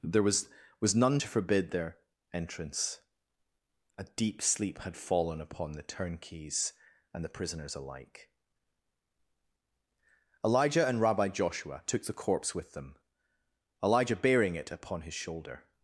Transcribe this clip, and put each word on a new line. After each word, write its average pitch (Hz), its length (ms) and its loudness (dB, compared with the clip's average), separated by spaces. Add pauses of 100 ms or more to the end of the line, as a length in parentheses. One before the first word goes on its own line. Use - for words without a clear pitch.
There 101 200 4
was 98 260 2 (300)
was 104 160 2
none 127 240 6
to - 100 0
forbid 98 440 2
their 85 260 -4 (340)
entrance; - 680 -6 (960)
a 95 80 -8 (100)
deep 110 260 -2
sleep - 380 -2
had 90 160 -8
fallen 82 460 0
upon 76 320 -8
the 73 80 -10
turnkeys 82 920 -6 (400)
and 85 100 -8
the 80 140 -8
prisoners 80 400 -8
alike. 67 560 -14 (2000)
Elijah 143 440 4
and 120 140 2
Rabbi 107 260 4
Joshua 85 580 -2
took - 180 0
the - 100 -6
corpse - 420 0
with 85 160 -6
them, 69 240 -12 (880)
Elijah 117 320 4
bearing 113 400 4
it - 160 -8
upon 80 300 -6
his 80 120 -12
shoulder. 78 520 -10 (180)